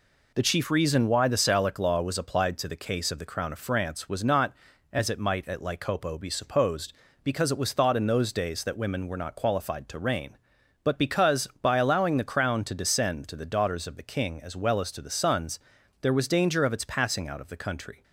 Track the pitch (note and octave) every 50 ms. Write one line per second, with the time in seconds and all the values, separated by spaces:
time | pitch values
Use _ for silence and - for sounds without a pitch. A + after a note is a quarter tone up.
0 | _ _ _ _ _ _ _ - A#2+ - - E3+ - - D#3 D#3 D#3+ D3+ C#3 C3
1 | A#2 G#2+ A2+ A#2+ B2+ C3 A#2+ A2 - - G2 G2+ F#2+ F#2+ - - F#2+ F2 F2 E2+
2 | F2 F#2 F2+ F#2+ E2+ - - F2+ F#2 F2+ F2 - - D#2+ E2 - - - G2 F2
3 | E2+ - F2 D2+ E2 - - G2+ F2 D#2+ D2+ - - - B2 A2+ F#2+ D#2+ D#2+ -
4 | - - G2+ F2+ G#2 B2+ D3 C#3+ B2+ - - _ - - _ _ _ _ - B2+
5 | G#2+ A2 A2 - G#2 G2+ F#2+ F#2+ - F2 F#2 - - F2+ F2 - - - G2 F2+
6 | - E2+ D#2+ D#2 F#2+ F#2 - - - - - G2 G#2 F#2+ E2 D#2 - - - _
7 | _ _ _ _ _ C#3 C3+ - E3 C#3+ C#3 A#2 C3+ - - - C3 B2+ B2 A#2
8 | G#2+ G#2+ A2+ B2 B2 G#2+ - G#2 F2 E2+ D#2+ - - G2 E2+ G#2 A2+ G2+ F#2 F#2
9 | F#2 F2 F#2 F#2 E2+ D#2 - - - A2+ G2+ F#2 - - E2 D2 C2+ - - D#2+
10 | F2+ B2 B2 F#2 C#2+ C#2 - _ _ _ _ _ _ _ _ _ _ D3+ C#3+ -
11 | D3 C#3 - G3 F#3 D#3+ C#3+ C3 - - _ _ - B2+ B2 B2+ B2 C3 D3+ F#3
12 | F#3+ F3 D#3 C3 A2 - - C#3+ C3 B2+ A#2 A2+ G#2 - G2 F2+ F2+ - - -
13 | A#2+ F#2+ F2 D2 C2+ - - D2+ D#2 E2 G#2+ G#2 G#2 F#2+ F2+ E2+ - F2 D2+ E2
14 | D#2+ - - C#3+ A#2+ F2 D#2+ D#2+ - F2+ F2 F#2 G2 A2+ A2+ G2+ F#2 - - -
15 | C#2+ - - - - E3+ C3 F2+ E2 D#2+ - - _ _ _ _ _ _ _ _
16 | - C3 C3 C3+ C3 - E3+ F3 F3+ F3 D#3+ E3 D3 B2 A2+ A2 - - - C3+
17 | B2+ A2 - - F2 D2 C#2+ C#2 C2+ - F2 - - G#2 F2+ - - - - _
18 | _ _